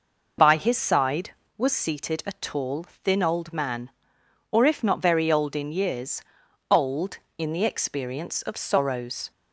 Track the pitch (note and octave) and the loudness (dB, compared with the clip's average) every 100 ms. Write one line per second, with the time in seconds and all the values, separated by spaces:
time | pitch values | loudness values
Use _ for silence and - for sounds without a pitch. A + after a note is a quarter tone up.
0 | _ _ _ - D3+ D#3 A3 B3 - D#3 | _ _ _ 6 6 6 2 -2 0 2
1 | C3 D3+ F#3 _ _ - C4 - - D3 | 2 -2 -8 _ _ -2 -2 0 -4 -6
2 | - D#3+ - - - D3 B2+ C#3+ F3 _ | -4 -4 -6 -8 -6 -4 -2 -4 -8 _
3 | - G3 E3+ E3+ D#3+ D#3+ C#3 A#2+ B2 _ | -2 2 2 0 -4 -4 -4 -6 -8 _
4 | _ _ _ _ _ A3 C4+ D4+ G#3+ E3+ | _ _ _ _ _ 4 4 4 0 2
5 | F3 E3 D#3+ D#3 D3 D3 D3 E3+ G3 B2 | 2 2 4 2 2 -2 -4 -2 -2 -4
6 | C3 - - _ _ _ _ F#3 C3+ C#3 | -6 -10 -12 _ _ _ _ 4 4 -2
7 | F#3+ - _ - D#3+ E3 G#3 - - C#3+ | -4 -8 _ -6 -4 0 -2 -2 -6 -4
8 | B2+ C3 F3 - - - - D3 C#3 B2+ | -4 -6 -6 -6 -8 -8 0 0 2 -4
9 | A#2+ - - _ _ | -6 -10 -12 _ _